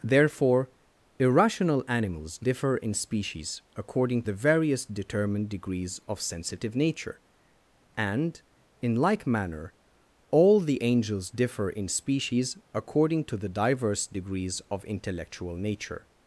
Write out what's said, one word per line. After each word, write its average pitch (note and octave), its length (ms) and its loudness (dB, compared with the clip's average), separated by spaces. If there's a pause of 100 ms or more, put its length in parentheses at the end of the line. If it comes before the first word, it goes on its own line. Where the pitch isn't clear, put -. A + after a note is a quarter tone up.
Therefore C3 680 4 (480)
irrational D3+ 680 4
animals F#2+ 520 -2
differ B2+ 380 0
in G#2+ 180 -4
species - 640 -6 (140)
according B2 480 0
the G#2+ 120 -4
various D3+ 500 2
determined G#2 640 -2
degrees F#2 580 -6
of G#2 140 -6
sensitive G#2 560 -6
nature; - 460 -2 (760)
and A#2 460 -2 (400)
in A#2 140 0
like F#3 300 0
manner F2+ 460 -2 (580)
all F#3+ 300 8
the D3 220 0
angels A2 480 2
differ A2 400 0
in G2 180 -6
species B2+ 680 -2 (160)
according D#3 500 0
to - 140 -6
the G2 100 -6
diverse G#2 580 0
degrees F#2+ 540 -4 (100)
of F#2+ 140 -4
intellectual F2+ 720 -6
nature. G2 500 -6 (200)